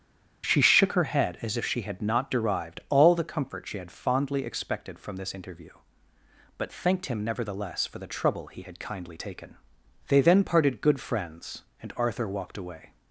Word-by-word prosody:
She - - +4
shook - - +8
her - - +3
head 90 - 0
as 115 0 -3
if 120 - -2
she 120 - -1
had 100 -1 -7
not 120 +5 0
derived 105 -9 -2
all 150 +5 +8
the 165 -2 -2
comfort 145 -5 -6
she 100 - -6
had 90 -2 -11
fondly 135 +4 -1
expected - - -6
from 100 -3 -9
this 95 0 -5
interview, 90 -3 -12 0.9
but - - -4
thanked 180 0 -1
him 110 -5 -3
nevertheless 105 -5 -3
for - - -13
the - - -10
trouble - - -2
he - - -13
had 90 -2 -14
kindly 90 -5 -8
taken. 80 - -11 0.5
They 140 - +6
then 175 +7 +7
parted 160 -8 +2
good 150 -2 +3
friends, 85 -10 -6 0.2
and - - -11
Arthur 120 -2 -1
walked 100 +1 -7
away. 90 -4 -11
110 Hz, 185 wpm, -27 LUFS, 95-135 Hz, 0.9 s, shook